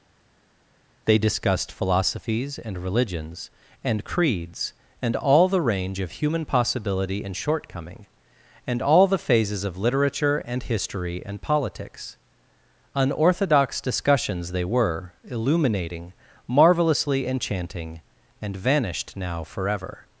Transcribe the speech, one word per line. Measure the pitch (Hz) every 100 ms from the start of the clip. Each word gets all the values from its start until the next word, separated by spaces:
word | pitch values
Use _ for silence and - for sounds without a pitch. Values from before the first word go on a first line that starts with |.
| _ _ _ _ _ _ _ _ _ _ -
They | 107
discussed | 107 - 107 92 -
philosophies | - 95 92 92 - - 110 139 139
and | 113 90
religions | 90 107 117 85 78 82 - _ _ _
and | 135 110
creeds, | - - 170 95 85 85 - _ _ _
and | 120 117
all | 143 147 185
the | 185
range | 139 98 92 92
of | 92
human | - 147 165 160
possibility | 127 117 120 101 95 95 98
and | 101
shortcoming, | 95 - 156 - 87 82 92 101 _ _ _ _ - -
and | 120
all | 113 165 190
the | 190
phases | - 117 104 101
of | 98
literature | 87 110 135 143 - 147 147
and | - 123
history | - 113 - 98 87 87
and | - 101
politics. | - 151 117 - 98 - - - _ _ _ _ _ _ _
Unorthodox | 139 135 139 165 180 185 147 135 -
discussions | 131 - - 143 - 90 85
they | 90
were, | 90 123 101 82 90 _ 214
illuminating, | 120 117 170 139 101 85 85 85 - _ - -
marvelously | 131 165 170 165 147 147 135
enchanting, | 131 131 - 98 87 92 80 80 _ _ _ _
and | 104
vanished | 95 107 147 101 82 -
now | 101 92 85
forever. | 82 - 98 104 90 - - _